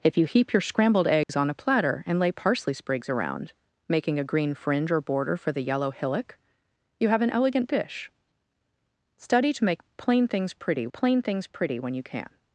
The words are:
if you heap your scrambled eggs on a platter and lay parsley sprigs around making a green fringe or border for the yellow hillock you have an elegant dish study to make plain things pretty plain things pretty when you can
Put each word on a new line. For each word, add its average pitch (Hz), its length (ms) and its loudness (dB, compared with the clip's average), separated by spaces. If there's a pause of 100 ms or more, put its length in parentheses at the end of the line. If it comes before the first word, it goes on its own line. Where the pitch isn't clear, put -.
if 165 140 4
you 170 80 6
heap 240 300 2
your 196 80 4
scrambled 214 460 2
eggs 151 280 2
on 143 140 2
a 147 40 -4
platter 214 520 0
and 175 140 0
lay 180 120 2
parsley 185 420 -2
sprigs 131 360 -6
around 76 420 -4 (380)
making 156 280 0
a 139 60 -2
green 147 300 0
fringe 147 380 -2
or 160 100 2
border 139 340 -2
for 160 160 -4
the 139 100 -4
yellow 135 300 -2
hillock 139 460 -4 (600)
you 226 100 2
have 220 120 2
an 233 100 0
elegant 254 360 0
dish - 420 -4 (1080)
study 254 340 2
to 226 140 0
make 175 160 0 (160)
plain 247 300 2
things 190 260 -2
pretty - 400 -2
plain 254 300 0
things 196 260 -4
pretty 135 340 -4
when 127 140 -4
you 127 100 -6
can - 260 -8 (260)